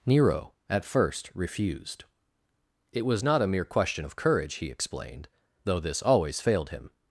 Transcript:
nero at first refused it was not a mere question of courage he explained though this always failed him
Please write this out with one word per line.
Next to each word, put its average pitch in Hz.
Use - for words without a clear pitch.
nero 123
at 98
first -
refused -
it 117
was 117
not 143
a 101
mere 95
question 87
of 73
courage 139
he 80
explained -
though 92
this 80
always 90
failed 92
him 58